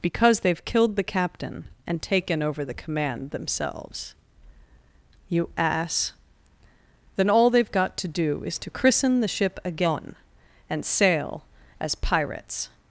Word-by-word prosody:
"Because 225 +6 +4
they've 175 -3 0
killed 230 -3 +3
the 200 - +1
captain 180 -2 -4 0.2
and 170 -1 -3
taken 180 -4 0
over 150 -1 -2
the 125 - -7
command 145 -3 -4
themselves, - - -5 1.1
you 170 0 0
ass! 160 0 +1 1.0
Then 195 +1 +3
all 230 +3 +7
they've 240 -2 +3
got 185 -1 0
to 185 - -3
do 155 -3 -1
is - - -4
to - - -10
christen 260 0 +4
the 220 - +1
ship 195 -1 -1
again, 170 -4 -2 0.5
and - - -3
sail - - +2 0.4
as - - -1
pirates." - - -2
180 Hz, 135 wpm, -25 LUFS, 160-210 Hz, 1.1 s, all